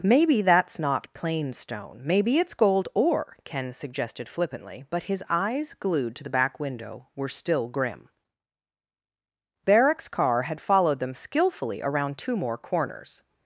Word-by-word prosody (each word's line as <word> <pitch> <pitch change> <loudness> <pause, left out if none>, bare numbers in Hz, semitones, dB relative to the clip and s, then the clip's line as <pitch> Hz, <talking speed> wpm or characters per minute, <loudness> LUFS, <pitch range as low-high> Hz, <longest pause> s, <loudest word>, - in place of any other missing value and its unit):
"Maybe 260 +4 +6
that's 180 -2 +5
not 140 -3 -2
plain 160 -5 -3
stone, 110 -1 -6
maybe 205 - +3
it's 350 0 -1
gold 195 -4 +3
ore," 335 0 +1
Ken 130 -4 -6
suggested 125 -3 -5
flippantly, 170 -5 -6
but 175 +1 -3
his 195 -1 -3
eyes 235 - 0
glued 140 - -2
to 150 - -9
the 140 -2 -6
back 130 +3 +2
window 125 -3 -8
were 135 0 -4
still 150 -3 0
grim. 125 -2 -4 1.5
Barrack's 250 +11 +5
car 120 0 +1
had 155 +4 -5
followed 175 -8 +3
them 130 0 -3
skillfully 335 - 0
around 140 0 -1
two 250 -1 -1
more 120 - -3
corners. - - -4
160 Hz, 145 wpm, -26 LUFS, 130-200 Hz, 1.5 s, Maybe